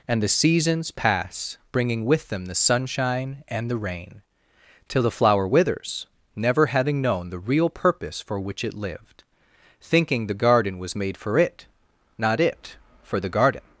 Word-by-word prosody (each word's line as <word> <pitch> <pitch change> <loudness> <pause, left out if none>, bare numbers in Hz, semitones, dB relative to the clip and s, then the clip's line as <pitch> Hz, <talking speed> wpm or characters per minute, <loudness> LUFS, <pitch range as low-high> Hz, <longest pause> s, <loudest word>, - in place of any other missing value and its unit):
And 120 -2 0
the 105 - +1
seasons 165 +6 +3
pass, - - -1
bringing 120 -3 -1
with 155 +5 +1
them 95 -4 -6
the 90 0 -10
sunshine 130 +2 +1
and 115 0 -5
the 120 - -2
rain, 95 0 -9 0.7
till 130 - 0
the 115 - +2
flower 105 -4 +3
withers, - - +1 0.3
never 125 +8 +3
having 140 +1 0
known 90 -9 -1
the 90 0 -9
real 140 - +1
purpose 175 +1 -1
for 105 -2 -6
which 100 +4 -7
it 115 - -4
lived, 105 -3 -11 0.6
thinking 145 -9 +1
the 105 - -2
garden 110 -2 +3
was 90 0 -6
made 95 -2 -4
for - - -3
it, - - +1 0.5
not 110 0 +1
it - - -1 0.2
for - - -4
the - - -5
garden. - - +3
120 Hz, 165 wpm, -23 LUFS, 100-135 Hz, 0.7 s, seasons